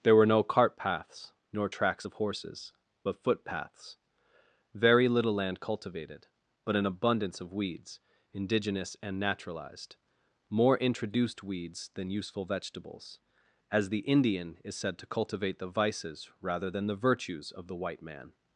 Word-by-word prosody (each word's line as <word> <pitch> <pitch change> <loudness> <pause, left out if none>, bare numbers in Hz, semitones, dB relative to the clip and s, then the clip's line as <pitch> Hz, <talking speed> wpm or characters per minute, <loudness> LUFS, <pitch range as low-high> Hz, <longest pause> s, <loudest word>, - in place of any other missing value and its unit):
There 110 - +9
were 110 0 +11
no 110 0 +7
cart - - +4
paths, - - -4 0.2
nor 105 -1 -1
tracks - - 0
of - - -8
horses, 105 -1 -5 0.3
but - - -4
footpaths; - - -3 0.8
very 120 +2 +8
little 120 -2 +3
land 95 -2 -2
cultivated, 110 -1 -7 0.4
but 105 - 0
an 100 -1 +3
abundance 100 0 0
of 90 0 -11
weeds, 95 -4 -5 0.3
indigenous 100 -2 -1
and 100 -2 -6
naturalized; 100 -1 -5 0.6
more 120 +5 +6
introduced 120 -2 0
weeds 90 -4 -8
than 95 -1 -6
useful 100 -1 -5
vegetables, - - -8 0.5
as 105 -2 +2
the 105 -2 -2
Indian 105 -12 +3
is - - -8
said - - -3
to - - -14
cultivate 95 -2 -2
the - - -7
vices 95 -4 -2
rather 95 +1 -2
than 100 +2 -3
the 105 -2 -3
virtues 125 - +1
of 90 - -14
the 90 - -9
white 90 +1 -6
man. 75 -5 -14
100 Hz, 150 wpm, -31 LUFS, 95-110 Hz, 0.8 s, were